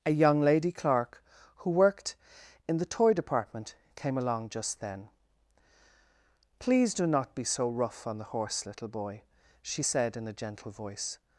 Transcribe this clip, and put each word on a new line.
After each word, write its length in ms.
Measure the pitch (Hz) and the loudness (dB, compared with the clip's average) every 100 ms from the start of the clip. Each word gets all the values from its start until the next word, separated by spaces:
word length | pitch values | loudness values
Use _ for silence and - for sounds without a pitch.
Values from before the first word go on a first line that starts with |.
A 60 | 160 | 0
young 300 | 151 151 147 | 4 6 6
lady 300 | 147 156 170 | 6 4 2
clerk, 520 | - 156 127 120 - _ - - _ | -2 2 2 0 -10 _ -20 -20 _
who 120 | 185 | -2
worked 460 | 170 196 196 - - _ - - _ - | 4 4 4 -12 -12 _ -20 -20 _ -4
In 100 | 165 | -2
the 80 | |
toy 280 | 175 - 226 | -2 4 4
department, 640 | 180 - 135 104 113 110 - _ | 4 0 -2 -2 -10 -12 -16 _
came 220 | - 143 131 | -6 -4 -2
along 320 | 123 113 110 | 0 -2 -4
just 300 | 113 - - | -6 -6 -6
then. 300 | 104 98 104 _ _ _ _ _ _ _ _ _ _ _ _ _ _ _ | -8 -10 -14 _ _ _ _ _ _ _ _ _ _ _ _ _ _ _
"Please 340 | - 254 240 | 2 4 4
do 140 | - 170 | 2 2
not 280 | 147 127 | 2 0
be 80 | - | -6
so 260 | 120 - 123 | -4 0 0
rough 360 | 120 117 - | 0 -2 -4
on 120 | 117 107 | -8 -8
the 80 | |
Horse, 400 | 107 117 104 - | -6 -4 -4 -4
little 220 | 101 104 113 | -8 -10 -8
boy," 360 | 110 104 104 _ _ _ _ | -6 -6 -8 _ _ _ _
she 220 | - - | -10 -6
said 340 | 143 139 117 117 | -2 0 -2 -4
in 100 | 110 | -10
a 60 | |
gentle 400 | 104 110 104 113 | -8 -10 -10 -14
voice. 480 | 101 104 98 - - _ | -10 -10 -8 -10 -12 _